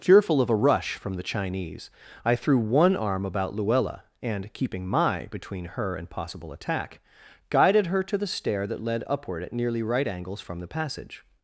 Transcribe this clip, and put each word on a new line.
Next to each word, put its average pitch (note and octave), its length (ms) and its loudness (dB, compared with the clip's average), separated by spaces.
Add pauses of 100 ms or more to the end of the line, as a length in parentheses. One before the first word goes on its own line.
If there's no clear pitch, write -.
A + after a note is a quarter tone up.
Fearful F3+ 400 8
of A#2+ 80 2
a A#2 60 6
rush G#2+ 400 2
from - 180 -6
the F2 160 -6
Chinese, F#2 600 -4 (340)
I A#2+ 100 4
threw C#3 220 2
one C3+ 380 4
arm G2 280 -2
about F#2+ 300 -2
Luella, G#2+ 500 0 (160)
and, G2+ 320 -4
keeping F#2 360 -4
my B2+ 420 0
between F2+ 460 -10
her G2 180 -2
and E2+ 160 -8
possible E2 440 -10
attack, - 480 -8 (480)
guided F3+ 380 4
her F#3+ 160 0
to G3 120 -4
the G3 120 -4
stair G2+ 380 -2
that G#2 160 -6
led A#2 260 -2
upward - 360 -4
at - 80 -10
nearly A#2+ 300 -2
right B2 260 0
angles F#2 320 -6
from F2 200 -8
the F2 80 -8
passage. - 580 -8 (180)